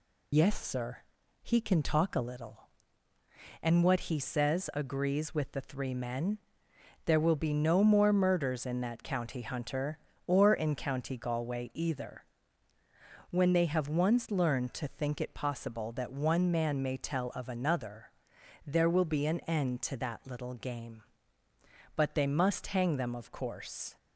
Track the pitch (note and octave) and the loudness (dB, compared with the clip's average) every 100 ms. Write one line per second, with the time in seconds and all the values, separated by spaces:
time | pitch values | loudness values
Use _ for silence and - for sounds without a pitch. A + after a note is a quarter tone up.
0 | _ _ _ D3 F#3 - - B2+ A#2+ C3 | _ _ _ 4 4 2 -2 -6 -6 -10
1 | _ _ _ _ - A#3 - E3+ - D#3 | _ _ _ _ 0 0 4 2 4 2
2 | F#3+ D3+ A#2+ B2+ A2+ A2 - _ _ _ | 2 -2 -4 -8 -14 -16 -20 _ _ _
3 | _ _ _ - - - D#3+ E3+ F3 F#3 | _ _ _ -20 -20 -4 2 4 6 2
4 | - D#3 - D3+ D3 F3 - D3+ C3+ C3+ | 0 -4 -2 0 2 0 -2 -6 -4 -2
5 | C#3 C#3+ D#3 D#3 C3+ C3+ - C3+ C3+ B2+ | 0 -2 -2 -4 -4 -6 -8 -6 -4 -4
6 | B2 B2+ F3+ G#3+ _ _ _ _ - _ | -4 -2 -2 -4 _ _ _ _ -20 _
7 | - D#3 E3 D3+ D#3 D3 D#3 F3+ G#3+ G#3 | 2 4 4 2 2 2 4 6 6 6
8 | G#3 G3+ F#3 F3+ C#3 B2+ B2+ B2 B2 A#2 | 6 4 4 2 0 -2 -4 -4 -4 -6
9 | - C3 A#2 B2+ A2+ B2+ A#2 C3+ C#3 D#3 | -6 -4 -4 -8 -6 -6 -4 -4 -4 -8
10 | _ _ - F#3 G3+ - D3+ C#3+ D3 C3 | _ _ 0 4 6 4 0 0 -2 -4
11 | - B2 B2 A#2+ A#2+ A#2+ A#2+ C3+ E3 C#3 | -4 -6 -2 -2 -2 -4 -6 -4 -2 -2
12 | A#2 - _ _ _ _ _ _ _ _ | -8 -14 _ _ _ _ _ _ _ _
13 | - - - F3 F3+ F3 F3 D#3+ C#3+ D#3+ | -20 -20 -4 2 4 4 2 0 0 2
14 | F#3 A#3+ - G3 E3+ C3+ B2 - D3 - | 4 2 2 0 2 2 -2 -4 -8 -2
15 | D3 D3 C#3 - D3 C#3 B2+ A2+ A2 A#2+ | -4 -2 -4 -2 -4 -4 -6 -6 -6 -6
16 | B2 C3+ D3+ E3+ F3+ E3 D#3 C#3 C3+ C3 | -6 -2 0 2 2 2 0 0 -2 -4
17 | - C3+ B2 C3 B2 A#2+ C#3 E3 A2 G#2 | -4 -4 -4 -6 -8 -4 -2 -2 -4 -14
18 | - _ _ _ - - - D#3+ E3 F3 | -20 _ _ _ -20 -18 -4 0 2 2
19 | E3+ D3 D3 F3 - D#3+ C3 B2 - B2 | 2 0 0 -2 -2 0 0 -2 -6 -6
20 | B2 A2+ - B2 B2 A#2+ B2+ A#2+ A#2 A2+ | -6 -8 -10 -10 -8 -8 -8 -8 -10 -16
21 | _ _ _ _ _ _ _ - - - | _ _ _ _ _ _ _ -20 -10 -2
22 | D3+ - C#3 D3 F#3+ - - G3 F#3 C#3 | 0 2 2 4 2 0 -2 0 2 2
23 | A#2+ A#2+ - - B2 G2 - - - - | -2 -4 -10 -6 -6 -6 -12 -12 -14 -16
24 | _ | _